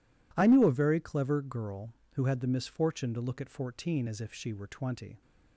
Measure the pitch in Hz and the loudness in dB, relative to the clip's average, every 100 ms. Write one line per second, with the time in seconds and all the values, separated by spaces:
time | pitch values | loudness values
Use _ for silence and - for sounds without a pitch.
0 | _ _ _ - 208 269 202 127 147 160 | _ _ _ 2 8 8 8 6 2 2
1 | - 147 135 147 139 120 107 98 113 - | 0 -4 0 0 -2 -6 -6 -8 -12 -16
2 | _ - 131 135 127 127 - - 160 - | _ -2 -2 0 -2 -2 -4 -2 -2 0
3 | 123 113 123 - 135 - 127 - 170 156 | -6 -4 -6 -8 -10 -8 -10 -8 -4 -2
4 | 117 104 110 - 120 104 101 - 131 120 | -4 -6 -10 -8 -8 -8 -12 -8 -6 -6
5 | 98 - _ _ _ | -10 -18 _ _ _